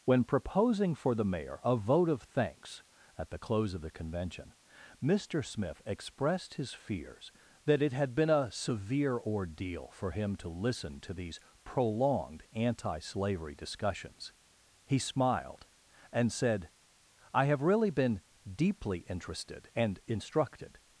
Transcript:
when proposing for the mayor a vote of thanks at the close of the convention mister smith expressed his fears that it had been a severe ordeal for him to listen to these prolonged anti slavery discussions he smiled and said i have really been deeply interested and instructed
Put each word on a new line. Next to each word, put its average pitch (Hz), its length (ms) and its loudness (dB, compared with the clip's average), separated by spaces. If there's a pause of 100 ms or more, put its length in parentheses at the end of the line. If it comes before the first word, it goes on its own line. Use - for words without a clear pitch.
when 127 200 6
proposing 190 720 2
for 131 180 2
the 110 120 2
mayor 76 380 -2
a 123 120 4
vote 135 340 4
of 139 140 0
thanks - 600 -4 (340)
at - 120 -6
the 87 80 -8
close 107 380 0
of 87 60 -6
the 80 100 -8
convention 85 640 -6 (440)
mister 160 440 0
smith 90 420 -6
expressed 139 720 -4
his 135 180 -6
fears 69 580 -8 (340)
that 147 180 4
it 143 100 2
had 131 220 0
been 156 140 4
a 143 220 4
severe 127 680 0
ordeal 90 720 -4
for - 200 -4
him 101 260 -2
to 90 120 -8
listen 87 520 -2
to - 120 -10
these 85 260 -8 (240)
prolonged 110 880 0
anti 113 460 -2
slavery 90 560 -2
discussions - 800 -6 (540)
he 139 100 2
smiled 120 680 0 (440)
and 120 200 4
said 107 380 0 (600)
i 135 140 4
have 143 160 4
really 202 300 4
been 127 300 2 (340)
deeply 110 460 0
interested - 720 -8
and 110 320 2
instructed - 720 -2 (220)